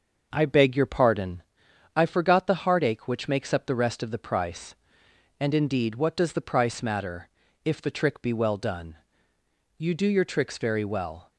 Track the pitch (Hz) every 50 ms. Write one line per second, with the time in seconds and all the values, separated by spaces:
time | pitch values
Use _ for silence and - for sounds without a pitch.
0 | _ _ _ _ _ _ - 147 156 143 - 151 139 135 123 139 135 - - -
1 | 131 117 110 101 95 92 87 90 _ _ _ _ _ _ _ _ _ _ _ 160
2 | 165 160 - 185 165 185 180 190 - - 190 160 - 185 180 180 151 117 110 -
3 | - - 123 - - - 139 139 - - - 135 _ - 135 117 120 120 - -
4 | 127 113 110 107 - - 113 95 90 87 90 - - - - _ _ _ _ _
5 | _ _ _ _ _ _ _ _ 143 147 143 156 151 135 135 127 117 113 107 120
6 | 151 160 - - 175 156 - - - - - 131 120 117 - - 123 113 107 101
7 | 95 90 87 87 - _ _ _ _ _ _ _ _ 156 147 - - 147 - -
8 | - 143 - - - 123 117 110 113 110 104 98 104 110 92 85 85 82 82 _
9 | _ _ _ _ _ _ _ _ _ _ _ _ _ _ _ _ 160 170 175 -
10 | 196 202 202 190 180 - - 151 131 - - - - 113 110 110 107 101 107 98
11 | 90 82 80 82 - _ _